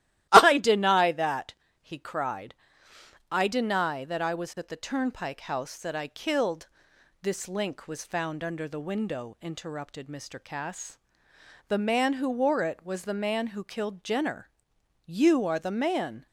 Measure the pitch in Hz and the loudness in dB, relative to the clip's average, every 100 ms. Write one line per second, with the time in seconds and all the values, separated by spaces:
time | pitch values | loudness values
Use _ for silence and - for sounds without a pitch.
0 | _ _ _ 202 339 285 226 208 196 190 | _ _ _ 10 12 6 4 4 6 6
1 | 175 156 156 135 - - _ _ - 151 | 4 2 -2 -2 -6 -18 _ _ -14 -14
2 | - 165 135 101 110 - _ _ - - | -8 -4 -4 -6 -12 -20 _ _ -20 -20
3 | - - _ 180 202 247 226 190 170 139 | -20 -20 _ 0 0 0 0 0 0 -4
4 | 139 170 165 170 170 - - 160 - 269 | -6 -2 -2 -2 -6 -10 -12 -12 -6 -2
5 | 262 - 151 135 - 139 139 - 170 151 | -2 -4 -8 -8 -6 -4 -6 -10 -8 -6
6 | 151 - - 294 214 160 - _ _ _ | -8 -8 -2 0 0 -2 -14 _ _ _
7 | _ _ 196 190 - 196 202 - - 156 | _ _ -6 -6 -6 -4 -4 -6 -12 -12
8 | - 175 165 156 170 165 156 151 151 202 | -6 -4 -4 -6 -6 -6 -8 -8 -6 -4
9 | 214 139 120 113 170 156 170 151 143 - | -4 -6 -8 -12 -12 -10 -10 -10 -10 -14
10 | 139 143 - - - 143 151 180 - - | -12 -14 -12 -16 -10 -8 -8 -10 -16 -18
11 | _ _ _ _ - - _ 202 208 233 | _ _ _ _ -20 -20 _ -2 2 2
12 | 262 269 269 240 269 285 165 - 175 190 | 2 0 -2 2 2 2 -2 -4 -8 -8
13 | 196 202 208 220 226 208 190 - 208 190 | -4 -2 -2 -2 -4 -8 -8 -4 -4 -6
14 | - 233 294 123 - _ _ _ _ _ | -4 -2 0 -4 -16 _ _ _ _ _
15 | - 175 320 302 185 160 185 208 302 349 | -12 4 6 6 2 0 -2 -2 0 0
16 | 160 113 - | -2 -8 -18